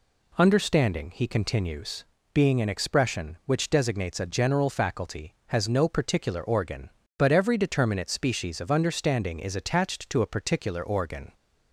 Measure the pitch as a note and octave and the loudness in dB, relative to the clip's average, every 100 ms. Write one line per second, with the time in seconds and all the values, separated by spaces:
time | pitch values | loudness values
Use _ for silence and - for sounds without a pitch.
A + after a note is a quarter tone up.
0 | _ _ _ - F#3 G3+ - E3 A#2+ E2+ | _ _ _ 4 6 6 4 2 4 0
1 | E2 - A#2+ A#2 G2 A2 F2 D2 - - | -8 -4 0 0 0 0 -2 -4 -10 -12
2 | - _ _ D3 C#3 B2+ G#2+ G2 - D3 | -14 _ _ 2 4 4 0 -2 0 2
3 | A#2+ - D#2 E2 - C3 - D3+ A#2+ G2+ | 2 -2 -10 -12 -4 -2 2 2 2 -2
4 | F2+ - F2 G#2 B2 C#3+ C#3 - G2 - | -4 -4 -4 0 2 2 0 0 -2 -2
5 | F2+ - D#2 _ _ A#2+ G#2 B2 D#3+ - | -10 -10 -14 _ _ -2 2 2 2 0
6 | - - - E2+ - A2+ F2+ C2+ C2 _ | -2 -2 -2 -6 0 0 0 -8 -12 _
7 | _ - C#3 E3 G3 A#3 F#3+ - A#2+ G2 | _ 0 4 4 4 0 0 2 2 0
8 | E2+ - C3+ A2+ F2+ E2 F2 D3+ E3 - | -4 -2 -2 -2 -6 -6 0 0 0 -2
9 | D#3 B2+ F2+ E2 F#2+ F#2+ - F3 F#3 - | -2 0 -2 -6 -6 -6 -2 0 0 -6
10 | - B2+ G#2 G#2+ - E3 G#2 F2 - G2+ | -2 0 0 -2 -2 -2 -2 -6 -2 -2
11 | E2+ C#2+ C#2 _ _ _ _ | -2 -8 -14 _ _ _ _